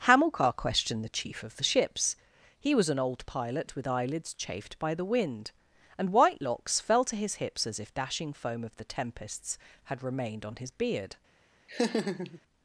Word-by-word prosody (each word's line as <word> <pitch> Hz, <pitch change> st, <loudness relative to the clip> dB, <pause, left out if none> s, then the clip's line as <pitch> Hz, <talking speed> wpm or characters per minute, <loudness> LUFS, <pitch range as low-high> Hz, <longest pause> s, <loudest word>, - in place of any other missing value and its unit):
Hamilcar 275 Hz, +7 st, +8 dB
questioned -, -, +1 dB
the -, -, -10 dB
Chief -, -, -4 dB
of -, -, -13 dB
the -, -, -9 dB
Ships. -, -, +4 dB, 0.4 s
He 290 Hz, +1 st, +2 dB
was 210 Hz, -, +5 dB
an 150 Hz, -, +1 dB
old 130 Hz, -1 st, -1 dB
pilot 120 Hz, +1 st, -4 dB
with 135 Hz, -1 st, -6 dB
eyelids 130 Hz, +5 st, -1 dB
chafed 105 Hz, 0 st, -7 dB
by 160 Hz, 0 st, -1 dB
the 180 Hz, -, -3 dB
wind, 185 Hz, -, 0 dB, 0.4 s
and 190 Hz, -, -1 dB
white 290 Hz, -, +7 dB
locks -, -, +1 dB
fell 235 Hz, +3 st, +5 dB
to 245 Hz, -3 st, -2 dB
his 210 Hz, -2 st, -2 dB
hips -, -, -1 dB
as 110 Hz, -2 st, -5 dB
if 105 Hz, +2 st, -11 dB
dashing 140 Hz, +3 st, -3 dB
foam 115 Hz, -4 st, -5 dB
of 115 Hz, -1 st, -10 dB
the 110 Hz, -, -11 dB
tempests 115 Hz, -3 st, -6 dB, 0.3 s
had 135 Hz, -1 st, -6 dB
remained 125 Hz, -5 st, -4 dB
on 105 Hz, +2 st, -9 dB
his 125 Hz, +1 st, -10 dB
beard. 235 Hz, -, -3 dB
135 Hz, 175 wpm, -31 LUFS, -, 0.4 s, Hamilcar